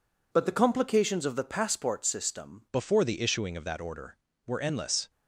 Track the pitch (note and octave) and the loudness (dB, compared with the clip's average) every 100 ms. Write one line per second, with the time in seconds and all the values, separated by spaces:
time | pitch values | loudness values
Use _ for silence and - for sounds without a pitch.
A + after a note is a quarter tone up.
0 | _ _ _ E3+ E3+ F3 B3 B3 B3 G#3+ | _ _ _ 2 2 4 4 4 4 4
1 | G3+ F#3+ C#3+ B2 C3 F#3+ G#3+ - B2+ G#2 | 4 0 0 -2 -4 -4 -2 0 0 0
2 | - G#2 - - C#2+ F#2+ _ B2+ - G#3+ | -2 -2 -4 -6 -14 -16 _ -4 2 2
3 | C#3+ F#2 A#2 - G2 E2+ D#2+ D#2+ E2+ D2+ | 4 0 0 0 -2 -4 -6 -6 -6 -8
4 | C2+ - _ _ - B2 D3+ C#3 C#2+ - | -12 -18 _ _ -6 -4 -2 -4 -2 -4
5 | - _ | -4 _